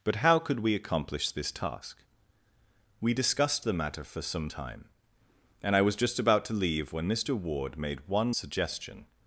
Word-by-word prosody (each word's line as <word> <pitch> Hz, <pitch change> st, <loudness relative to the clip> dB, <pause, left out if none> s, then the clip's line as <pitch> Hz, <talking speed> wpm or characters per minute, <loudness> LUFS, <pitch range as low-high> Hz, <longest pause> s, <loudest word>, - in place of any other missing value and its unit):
But 110 Hz, -, 0 dB
how 165 Hz, 0 st, +7 dB
could 140 Hz, -7 st, -2 dB
we 110 Hz, 0 st, +3 dB
accomplish 80 Hz, -7 st, -2 dB
this -, -, -3 dB
task? -, -, -8 dB, 1.0 s
We 115 Hz, +2 st, +2 dB
discussed 145 Hz, +3 st, +3 dB
the 110 Hz, -, 0 dB
matter 75 Hz, -4 st, -4 dB
for -, -, -9 dB
some 75 Hz, -1 st, -4 dB
time; -, -, -10 dB, 0.7 s
and 100 Hz, 0 st, +1 dB
I 100 Hz, -, +8 dB
was 100 Hz, +1 st, +4 dB
just 120 Hz, +2 st, +1 dB
about 105 Hz, -, +5 dB
to -, -, -6 dB
leave 80 Hz, -8 st, -1 dB
when 80 Hz, +3 st, -3 dB
Mister 115 Hz, +5 st, +1 dB
Ward 75 Hz, -, -4 dB
made 75 Hz, +2 st, -6 dB
one 110 Hz, +5 st, +1 dB
suggestion. 70 Hz, -, -4 dB
105 Hz, 175 wpm, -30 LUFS, 80-120 Hz, 1.0 s, I